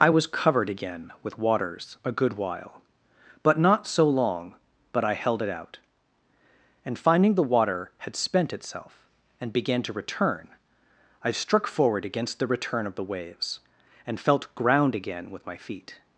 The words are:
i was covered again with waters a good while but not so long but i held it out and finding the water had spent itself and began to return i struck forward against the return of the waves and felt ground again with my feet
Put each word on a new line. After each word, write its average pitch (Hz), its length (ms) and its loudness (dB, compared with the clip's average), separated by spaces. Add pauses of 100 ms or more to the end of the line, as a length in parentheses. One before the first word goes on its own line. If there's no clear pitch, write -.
i 156 80 6
was 160 200 4
covered 123 420 2
again 90 420 -10 (120)
with 107 140 -8
waters 104 680 -2
a 127 80 -4
good 113 220 0
while 90 460 -8 (640)
but 156 160 4
not 190 260 4
so 160 220 2
long 107 480 0 (380)
but 120 100 2
i 107 120 0
held 113 280 -2
it 104 60 -4
out 82 300 -12 (1080)
and 123 120 -4
finding 185 380 6
the 180 80 4
water 107 540 2
had - 180 -12
spent - 380 -2
itself - 560 -14 (320)
and 117 100 -6
began 123 320 0
to 117 80 -8
return 101 600 -4 (720)
i 120 120 -2
struck - 340 0
forward 110 380 0
against 113 340 -6
the 127 80 0
return 117 400 -2
of 95 80 -8
the 101 80 -6
waves 90 560 -8 (480)
and 113 140 -6
felt - 340 2
ground 131 400 4
again 92 360 -6
with 95 140 -14
my 90 120 -10
feet - 420 -14 (180)